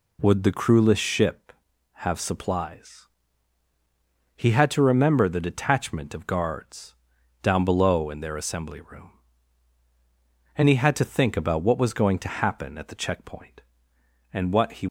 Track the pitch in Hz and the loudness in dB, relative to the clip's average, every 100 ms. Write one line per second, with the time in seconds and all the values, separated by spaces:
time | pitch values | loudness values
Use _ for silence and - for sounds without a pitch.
0 | _ - 101 98 98 - - 113 110 101 | _ 0 2 4 2 0 4 4 6 2
1 | - - 104 - _ - _ _ _ - | 0 0 -2 -2 _ -20 _ _ _ -8
2 | - 90 - 87 - 90 80 - - - | -6 -4 -6 -8 -4 -4 -6 -14 -20 -20
3 | _ _ _ _ _ _ _ _ _ _ | _ _ _ _ _ _ _ _ _ _
4 | _ _ _ _ 120 113 147 - 135 127 | _ _ _ _ 0 2 2 2 4 4
5 | 147 143 95 87 85 - - 135 - 80 | 4 4 2 0 -6 -6 -2 -2 -2 -10
6 | 71 82 - 90 82 69 - - - _ | -10 -12 -4 -2 -2 -6 -12 -20 -20 _
7 | _ _ _ _ 101 92 92 90 95 87 | _ _ _ _ 0 2 2 4 4 2
8 | 76 73 78 76 - 85 78 78 - 71 | -2 -8 -8 -8 -8 -8 -10 -14 -18 -20
9 | - _ _ _ _ _ _ _ _ _ | -20 _ _ _ _ _ _ _ _ _
10 | _ _ _ _ _ - 143 131 147 143 | _ _ _ _ _ 2 4 4 2 0
11 | - - 123 - 82 80 92 123 123 - | -2 0 0 0 -2 0 0 0 0 0
12 | 101 92 98 - 107 - 69 76 - 85 | 0 0 -4 -4 -4 -4 -12 -12 -16 -10
13 | - 87 - 80 - - _ _ _ _ | -8 -8 -12 -20 -20 -20 _ _ _ _
14 | _ _ _ 101 92 104 113 - 95 | _ _ _ -6 0 0 0 -4 -8